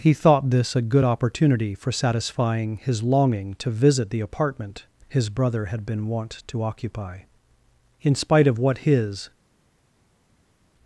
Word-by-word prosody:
He 155 -2 +5
thought 140 -3 +5
this 125 -1 +1
a 130 - +2
good 130 +4 +3
opportunity 120 -2 +1
for 130 +6 -5
satisfying 115 -2 -2
his 120 -5 -3
longing 120 -7 +1
to - - -4
visit 125 -2 +3
the 115 - -3
apartment 115 -3 -5 0.2
his 130 -6 -1
brother 115 0 -2
had 110 -1 -7
been 105 -1 -5
wont 115 0 -6
to 115 -2 -5
occupy. 105 -5 -8 0.8
In 145 -2 +3
spite 150 +2 +4
of 120 -5 +2
what 130 0 +1
his 110 -10 0
120 Hz, 145 wpm, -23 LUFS, 110-135 Hz, 0.8 s, He